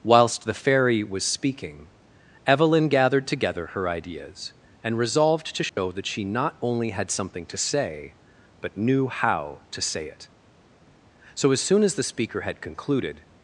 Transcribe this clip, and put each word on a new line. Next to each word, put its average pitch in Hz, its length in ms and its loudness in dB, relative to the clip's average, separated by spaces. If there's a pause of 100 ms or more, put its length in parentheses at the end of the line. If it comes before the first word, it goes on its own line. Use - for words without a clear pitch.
Whilst 117 420 6
the 107 100 -2
fairy 127 480 2
was 95 240 -6
speaking, 78 640 -6 (560)
Evelyn 156 400 6
gathered 135 400 4
together 87 400 -2
her 95 200 -4
ideas, 82 680 -8 (300)
and 113 140 -2
resolved 151 580 2
to - 80 -4
show 92 300 -2
that 95 140 -8
she - 180 -4
not 123 380 -2
only 117 280 0
had 98 200 -4
something 90 380 -6
to - 100 -10
say, 78 560 -4 (480)
but 90 160 -8
knew 127 300 2
how 80 520 -2 (120)
to - 100 -10
say 80 240 -6
it. - 240 -18 (1040)
So 139 180 2
as 131 80 2
soon 208 240 4
as 190 120 0
the 131 80 -2
speaker - 380 -4
had 92 200 -6
concluded 80 600 -4 (200)